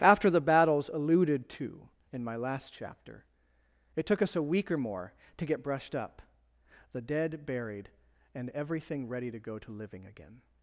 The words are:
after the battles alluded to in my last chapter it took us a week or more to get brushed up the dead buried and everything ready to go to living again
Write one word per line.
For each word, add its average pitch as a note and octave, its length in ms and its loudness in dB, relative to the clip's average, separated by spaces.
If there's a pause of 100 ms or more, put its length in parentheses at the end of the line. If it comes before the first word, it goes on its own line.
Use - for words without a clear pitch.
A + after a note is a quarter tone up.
after G3+ 300 8
the E3 100 6
battles D#3 480 6
alluded D3+ 600 4
to G#2+ 400 -10 (240)
in B2 100 -6
my A#2 140 -6
last C3 360 -6
chapter - 520 -16 (720)
it D#3+ 80 -4
took G#3 160 0
us F#3 160 0
a E3 40 2
week F3 300 0
or E3 60 0
more G2+ 360 -6 (220)
to E3+ 100 -6
get C#3+ 160 -2
brushed C3+ 320 -6
up B2 280 -6 (720)
the B2+ 80 -6
dead D3+ 440 -4
buried A2+ 440 -6 (440)
and B2 180 -8
everything D3 580 -6
ready B2 200 -6
to A2+ 120 -10
go A2 180 -10
to A2+ 140 -14
living G2+ 320 -12
again G2+ 360 -20 (220)